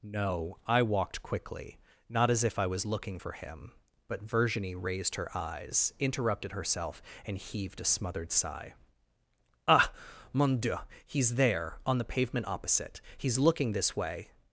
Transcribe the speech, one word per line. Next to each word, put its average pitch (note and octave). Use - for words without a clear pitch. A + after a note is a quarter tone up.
"No, G2
I A#2+
walked G#2
quickly, -
not A#2
as A2+
if A2+
I G2+
was F#2
looking G2+
for F2
him." -
But -
Virginie G#2+
raised F#2
her F2+
eyes, -
interrupted A#2+
herself E2+
and G2
heaved F#2+
a F2
smothered E2
sigh. -
"Ah! -
Mon C3+
Dieu! A2
He's A#2+
there, G2
on B2+
the A#2
pavement B2+
opposite; -
he's B2
looking C#3
this G2
way." F2